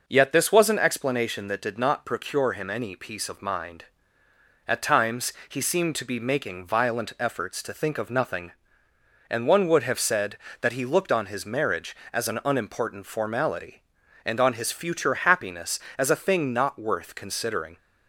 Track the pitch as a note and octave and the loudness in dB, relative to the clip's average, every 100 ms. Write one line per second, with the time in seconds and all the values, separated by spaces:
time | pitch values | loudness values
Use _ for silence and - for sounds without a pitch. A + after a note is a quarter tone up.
0 | _ B2+ C#3 E3 - G#3 G#3 G#3+ D#3+ - | _ 6 6 4 8 6 6 4 2 0
1 | C3+ B2 A#2 - G2+ G2+ A2 G2+ B2+ D3 | 0 0 -2 -4 -6 -4 -4 0 0 0
2 | - A#2 - D3 B2+ G2+ F#2+ A2 A2+ F2+ | -4 -6 -2 0 0 -2 -6 -6 -6 -10
3 | - G#2 - F2+ G2 F#2 E2+ E2 - _ | -12 -8 -8 -6 -4 -4 -6 -14 -20 _
4 | _ _ _ _ _ _ - A#2+ - C#3+ | _ _ _ _ _ _ -2 -2 4 4
5 | A2+ A#2+ - - - C#3 - F3+ E3+ - | 4 -2 -6 -8 -10 -4 -2 0 0 -2
6 | B2+ A#2+ A#2+ C#3 G#2+ F#2 F2+ A2 B2 A#2 | -6 -4 0 -2 -2 -12 0 2 2 0
7 | G#2+ - A#2+ - F#2 - - - D#3 C#3+ | -6 -4 -4 -4 -8 -8 -10 -4 -2 -2
8 | G#2 B2 A#2+ F2+ F2 - _ _ _ _ | -2 -2 -2 -6 -8 -18 _ _ _ _
9 | _ _ _ A#2 B2 G3 F3+ D#3+ A#2+ A#2 | _ _ _ -2 4 4 6 4 4 -2
10 | - G#2+ G2+ - - - A#2+ B2 B2+ F3 | 0 0 0 -6 -18 -2 -2 -2 2 2
11 | F#3+ A#2 G2 G2+ G2 B2 C#3 E2 - - | 2 -2 -2 -8 -4 -2 0 -2 -6 -16
12 | - A2+ A#2 A2+ C#3+ C3+ G#2 - A2+ G2+ | -6 -4 -2 -2 0 0 -2 -4 -4 -4
13 | F#2+ - G#2+ A#2 D3+ E2+ - - _ _ | -8 -4 -4 -2 -2 -4 -8 -20 _ _
14 | _ - - A2+ B2+ A#2 A#2 - E3+ E3 | _ -10 -6 2 2 2 -6 -6 -6 -4
15 | C#3+ B2+ F#3 F3+ G2 F2 E2 - - - | -2 2 4 4 2 -10 -6 -8 -8 -4
16 | C3+ D#3 - F#3+ C#3 A#2 C3+ - G#2+ F2+ | 0 2 2 2 2 2 0 0 -2 -2
17 | - - G2+ - A2+ G#2 D#2+ E2+ _ _ | -2 -14 -8 -6 -2 -4 -6 -16 _ _